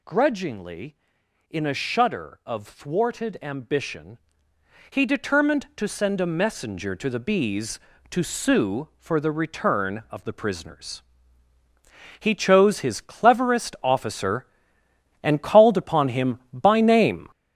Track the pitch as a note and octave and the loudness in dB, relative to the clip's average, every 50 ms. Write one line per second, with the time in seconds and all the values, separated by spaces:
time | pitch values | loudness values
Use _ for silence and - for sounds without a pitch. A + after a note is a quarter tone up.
0 | _ - D3+ - - D#4 A#3 F#3 F#3+ D3+ A#2 G2 F2 F2 E2+ D#2+ G#2+ D3+ _ _ | _ -4 0 0 0 0 0 -4 -8 -8 -8 -10 -12 -12 -12 -12 -14 -14 _ _
1 | _ _ _ _ _ _ _ _ _ _ - E3 D3+ D3 C3+ - - - - A3+ | _ _ _ _ _ _ _ _ _ _ -6 -4 -4 -4 -4 -4 -6 -4 0 2
2 | A#3+ A3 C#3 F#2 D#2+ C2+ - _ _ - A#2+ G#2+ G#2 - - - - C#3+ D3+ G3 | 2 2 0 -6 -12 -14 -20 _ _ -8 -8 -8 -8 -14 -20 -18 -12 -6 -2 -2
3 | A#3 A#3+ A#3 - A#3 A3+ F3+ - - D3 C#3 C#3 A#2+ _ D3+ C#3 - - - D#2+ | -2 -2 -4 -6 -10 -10 -10 -10 -10 -10 -10 -10 -4 _ -2 -2 -2 -4 -12 -14
4 | D2+ F2 A#2 _ _ _ _ _ _ _ _ _ _ _ _ - - _ - C4+ | -16 -20 -20 _ _ _ _ _ _ _ _ _ _ _ _ -20 -20 _ -2 -2
5 | C#4 A3 C#4 C4 - - C#4 D4 D4 D4 D4+ C#4+ - _ _ - G#3+ G3 - - | 0 0 -2 -4 -2 0 2 2 2 2 0 -2 -4 _ _ -6 -6 -6 -4 -4
6 | G#3 G3 G3+ F3+ F#3 F3 D#3+ D#3+ G3 A3 - - - A2+ G2 F2 G2+ G2 F#2 F2+ | -2 -2 -2 -2 -2 -2 -2 -2 -2 -2 -4 -8 -10 -10 -8 -8 -6 -8 -8 -4
7 | - C#3 B2 A#2+ A#2+ - G#3+ F#3+ C3+ G#2+ G2 G2+ A2 A2 - - _ _ _ _ | -4 -4 -4 -4 -4 -2 -2 -2 -2 -2 -4 -4 -6 -8 -12 -14 _ _ _ _
8 | _ _ - F#3 E3+ - - - - C4+ C#4 G3+ A#2+ G2 G2 B2 D3+ _ _ _ | _ _ -4 -4 -4 -4 -6 -4 0 2 2 2 2 0 -2 -6 -8 _ _ _
9 | _ - E3+ D#3 C#3+ D#3+ D3+ D#3 D#3+ D3+ - - - G#3 C#3 G#2 G2 F#2+ G2 A2 | _ -2 -2 -2 0 -2 -4 -4 -6 -6 -8 -2 -2 0 0 0 -2 -4 -6 -8
10 | G#2+ _ - G2+ - A2+ G#2 - - G#2+ F#2+ E2 D#2+ D#2+ C#2+ _ - - - - | -10 _ -16 -12 -10 -12 -10 -6 -4 -4 -4 -6 -10 -18 -20 _ -16 -16 -16 -16
11 | _ _ _ _ _ _ _ _ _ _ _ _ _ _ _ _ _ _ - - | _ _ _ _ _ _ _ _ _ _ _ _ _ _ _ _ _ _ -20 -20
12 | - - - - - A3 G#3+ - - - F#3+ F#3+ G3 G#3 F3 - - B2+ G2 - | -20 -20 -20 -4 -2 -2 -2 0 4 6 8 8 8 6 4 0 -4 -4 -4 -4
13 | _ - - - - A3+ B3 A3 C4 B3 A#3+ A#3 - - - - - B2+ C3 B2+ | _ -18 -10 4 6 6 6 6 2 0 0 -2 -2 -8 -12 -4 0 0 0 2
14 | - A2+ - - - F#2+ G2+ B2+ - _ _ _ _ _ _ _ _ _ _ _ | 0 -8 -8 -4 -2 -2 -2 -2 -6 _ _ _ _ _ _ _ _ _ _ _
15 | _ _ _ _ - D3+ D3+ D3 - - - G#3+ A3 A#3 F#3+ F#3 - - E3 D#3 | _ _ _ _ -2 0 0 0 -2 6 8 8 8 8 6 2 -2 0 0 2
16 | C#3 C3 A#2 C3 C3 C3 A#2+ - _ _ - B2+ - G3 G#3+ A3 A3+ A3 A3+ A#3 | 2 2 0 0 -2 -2 -2 -4 _ _ -14 0 2 4 4 4 4 4 6 4
17 | G3+ C3 F2+ D#2+ C#2+ - _ _ _ _ _ | 4 2 0 -4 -12 -20 _ _ _ _ _